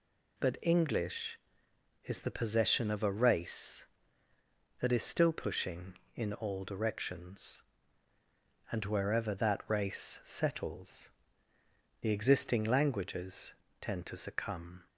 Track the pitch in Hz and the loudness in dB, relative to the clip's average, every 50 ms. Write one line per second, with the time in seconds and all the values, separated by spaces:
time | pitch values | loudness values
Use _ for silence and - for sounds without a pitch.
0 | _ _ _ _ _ _ _ _ 135 131 123 - - 170 170 175 165 139 117 92 | _ _ _ _ _ _ _ _ 0 0 0 2 2 4 4 6 4 4 2 0
1 | 85 90 - - - - - - _ _ _ _ _ _ _ _ _ _ _ _ | 0 0 -4 -6 -8 -10 -12 -14 _ _ _ _ _ _ _ _ _ _ _ _
2 | _ - 117 - - 123 - - 117 107 104 113 107 - - - 120 104 107 101 | _ -4 -4 -2 -2 -4 -2 -2 -2 2 2 2 4 4 2 2 2 0 0 2
3 | 107 101 98 107 120 123 104 85 87 - - - - - - - - _ _ _ | 0 0 2 6 6 6 6 4 0 -4 -6 -6 -6 -6 -8 -10 -14 _ _ _
4 | _ _ _ _ _ _ _ _ _ _ _ _ _ _ _ _ - 120 123 113 | _ _ _ _ _ _ _ _ _ _ _ _ _ _ _ _ 0 2 2 2
5 | - - - - 170 165 160 - - 110 - - - 98 85 87 92 95 92 - | 2 0 4 4 4 4 4 0 -4 -2 -2 -2 -4 -4 -6 -8 -10 -12 -14 -16
6 | _ _ _ - 113 104 104 - 113 104 98 95 95 - 101 95 110 113 - - | _ _ _ -4 -4 -4 -2 -4 -4 -4 -4 -4 -4 -6 -4 -2 -2 -2 -2 -2
7 | - - 90 90 87 90 98 - - - - - _ _ _ _ _ _ _ _ | -8 -8 -8 -10 -10 -12 -12 -10 -10 -10 -10 -12 _ _ _ _ _ _ _ _
8 | _ _ _ _ _ _ _ _ _ _ _ _ _ - - 110 - 101 107 101 | _ _ _ _ _ _ _ _ _ _ _ _ _ -4 -4 -2 -2 0 0 0
9 | 98 101 110 117 110 110 98 95 117 107 101 - - - 110 104 101 98 - - | 2 2 0 0 0 -2 -2 2 2 2 2 0 0 -2 -2 0 0 -2 -2 -2
10 | - - - - - - - - 160 143 - - - 80 82 92 92 - - - | -2 -2 -2 -6 -8 -8 -4 0 0 0 0 -2 -6 -6 -6 -8 -12 -14 -16 -16
11 | - - _ _ _ _ _ _ _ _ _ _ _ _ _ _ _ _ _ _ | -16 -20 _ _ _ _ _ _ _ _ _ _ _ _ _ _ _ _ _ _
12 | - 110 107 101 104 123 139 131 - - 123 107 107 107 123 135 151 147 117 101 | 0 0 2 4 6 6 6 6 6 2 2 0 2 2 2 4 4 2 0 0
13 | 90 - - 92 90 95 - - - - - _ _ _ _ _ - - 101 90 | -4 -4 -4 -6 -6 -6 -8 -10 -10 -10 -12 _ _ _ _ _ -4 -4 -4 -2
14 | 87 - - - - 101 - - - - 95 82 82 87 90 90 - _ _ | -4 -4 -4 -4 -4 -4 -4 -4 -4 -4 -6 -6 -6 -10 -12 -14 -18 _ _